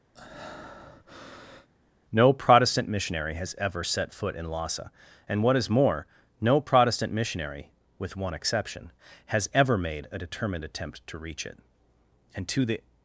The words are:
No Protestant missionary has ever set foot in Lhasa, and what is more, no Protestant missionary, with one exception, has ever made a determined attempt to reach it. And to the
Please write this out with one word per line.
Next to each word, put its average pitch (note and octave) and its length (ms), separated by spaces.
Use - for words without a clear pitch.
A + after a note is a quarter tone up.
No A#2+ 200
Protestant B2 560
missionary E2 460
has E2+ 240
ever F2 260
set - 320
foot - 220
in E2 120
Lhasa, D#2+ 420
and G#2 140
what B2+ 140
is A#2 120
more, G#2+ 380
no B2+ 200
Protestant B2 520
missionary, D#2 600
with F#2+ 180
one F#2+ 180
exception, - 580
has G#2+ 260
ever C3 240
made D#2+ 360
a G2 60
determined F2+ 460
attempt D2+ 440
to E2+ 100
reach D#2+ 280
it. - 120
And F#2 140
to C3 180
the A2 140